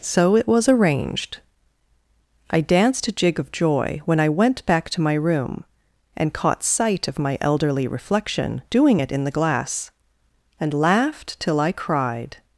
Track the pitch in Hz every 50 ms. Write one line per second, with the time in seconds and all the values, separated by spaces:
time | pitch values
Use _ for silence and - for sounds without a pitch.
0 | - - - 185 175 180 208 226 - - 226 233 226 262 262 240 208 165 143 131
1 | - 64 - - - - - - _ _ _ _ _ _ _ _ _ _ _ _
2 | _ _ _ _ _ _ _ _ _ _ - 165 151 - 175 180 208 254 254 -
3 | - - 202 - - 175 156 - 147 - - - 170 160 147 131 - - 147 147
4 | - 170 165 156 156 151 151 165 220 254 262 - - - 175 165 - - - 180
5 | 160 151 151 151 151 170 165 147 123 - - - - _ _ _ _ _ _ _
6 | _ _ _ - 160 156 - - - 160 - - - - - - 233 220 202 175
7 | - - 139 - 147 139 139 - - 147 147 151 156 147 139 139 131 120 - 123
8 | - - 202 214 214 - - - 135 - 110 131 - _ - 240 294 294 226 160
9 | 135 131 139 139 139 143 - 151 160 165 139 120 - - - - - - _ _
10 | _ _ _ _ _ _ _ _ _ _ _ _ - 151 147 147 151 170 190 220
11 | 262 311 302 - - - - _ - 180 156 147 147 165 190 - - - 165 143
12 | 131 120 117 117 117 139 - - _ _ _